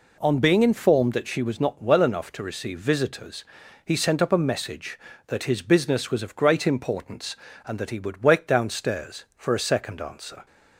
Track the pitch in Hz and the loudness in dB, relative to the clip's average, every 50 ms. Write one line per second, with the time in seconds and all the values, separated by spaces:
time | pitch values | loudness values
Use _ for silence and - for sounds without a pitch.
0 | _ _ _ _ - 151 147 135 135 156 175 208 233 233 214 - - 190 160 135 | _ _ _ _ 0 0 2 4 4 4 6 6 4 4 2 4 6 6 6 6
1 | 123 120 117 120 - - - 135 123 117 113 - 139 143 - _ 107 113 143 180 | 4 2 0 -2 -4 -4 -4 -4 -2 -4 -2 -2 -2 -2 -2 _ 2 4 4 6
2 | 180 127 101 85 82 - - - 104 92 - - - 101 90 85 95 135 156 143 | 6 2 2 -2 -8 -8 -10 -10 -10 -8 -10 -8 -8 -10 -10 -4 0 0 0 0
3 | 135 - - - - 82 - - - - - - - - - _ _ - 165 151 | 0 -4 -6 -14 -16 -16 -16 -18 -18 -20 -20 -20 -20 -20 -20 _ _ -4 -2 0
4 | - 170 160 147 175 - 190 175 156 135 113 - - - 95 85 - - - _ | 2 0 2 2 2 2 2 2 2 0 -2 -2 -6 -10 -10 -12 -12 -16 -16 _
5 | - - - - _ - 123 104 - 143 123 101 90 98 170 170 139 135 135 117 | -20 -20 -20 -20 _ -6 -6 -4 -2 -2 -2 -2 2 2 2 4 4 0 -2 -2
6 | - - 131 113 110 - - - 147 147 160 160 - 165 139 127 - - 107 90 | 0 -4 -4 -4 -4 -8 -4 2 4 4 4 4 2 0 0 0 -2 -4 -6 -6
7 | - - 87 80 - - - _ - - - - _ - 110 104 104 - - 101 | -6 -12 -16 -12 -12 -14 -14 _ -18 -20 -20 -18 _ -10 -8 -6 -6 -6 -6 -6
8 | 95 98 92 95 110 143 165 165 - - 139 120 117 107 - - - - 104 85 | -6 -8 -8 2 4 4 4 4 2 0 0 0 2 -2 -6 -4 -4 -4 -4 -4
9 | - - - - - _ _ _ - - 120 107 - - 139 - - - 98 85 | -8 -12 -16 -20 -20 _ _ _ -2 -2 -2 0 0 0 0 0 -2 -8 -10 -10
10 | 80 73 73 - - - - - - _ _ _ _ _ _ | -12 -12 -12 -14 -16 -16 -16 -18 -20 _ _ _ _ _ _